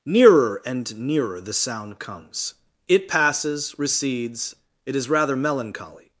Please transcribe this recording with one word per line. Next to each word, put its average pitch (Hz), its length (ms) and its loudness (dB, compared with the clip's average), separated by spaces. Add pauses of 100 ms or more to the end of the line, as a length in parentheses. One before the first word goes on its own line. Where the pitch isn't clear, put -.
Nearer 156 600 6
and 123 320 -6
nearer 120 420 -2
the 98 140 -8
sound 107 460 -6
comes. - 560 -12 (320)
It 190 200 2
passes, 147 720 -2
recedes 123 760 -4 (320)
It 135 80 -6
is 131 140 -2
rather 151 260 2
melancholy.... 120 720 -6 (120)